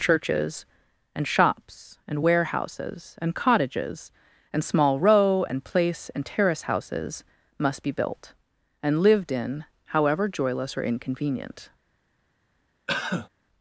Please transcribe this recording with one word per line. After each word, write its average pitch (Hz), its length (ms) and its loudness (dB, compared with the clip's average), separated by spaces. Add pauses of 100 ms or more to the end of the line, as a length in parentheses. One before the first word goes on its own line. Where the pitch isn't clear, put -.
Churches, 156 640 0 (500)
and 151 120 -2
shops, - 800 0
and 147 180 -4
warehouses, - 960 -2
and 170 160 -2
cottages, 156 760 0 (420)
and 156 120 -2
small 139 360 2
row, 196 500 4
and 135 160 -6
place, 170 500 0
and 143 100 -4
terrace 185 380 0
houses, - 640 -4 (340)
must 139 240 0
be 143 80 -2
built, - 440 -6 (480)
and 151 180 2
lived 202 320 4
in, 131 320 -4 (220)
however 156 420 2
joyless 131 480 -4
or 135 60 -4
inconvenient. 127 880 -4 (1900)